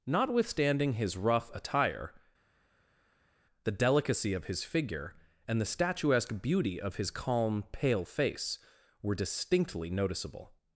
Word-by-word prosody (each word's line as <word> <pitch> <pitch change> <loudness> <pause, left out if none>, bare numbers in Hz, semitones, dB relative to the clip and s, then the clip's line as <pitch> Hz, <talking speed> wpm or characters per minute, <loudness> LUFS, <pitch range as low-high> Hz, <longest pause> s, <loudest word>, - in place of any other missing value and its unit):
Notwithstanding 150 - +2
his 105 -5 -1
rough 115 +4 +1
attire, - - -1 1.5
the 110 - +1
delicacy 125 -2 +3
of 90 -4 -4
his 95 - -3
figure 110 - -3 0.3
and 115 0 +1
the 105 - -1
statuesque 140 - +1
beauty 140 - 0
of 100 -3 -5
his 105 -4 -2
calm, 110 -4 0
pale 120 - +1
face - - -1 0.4
were 105 -1 -1
distinctly 100 - 0
noticeable. 95 0 -3
115 Hz, 115 wpm, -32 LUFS, 100-145 Hz, 1.5 s, delicacy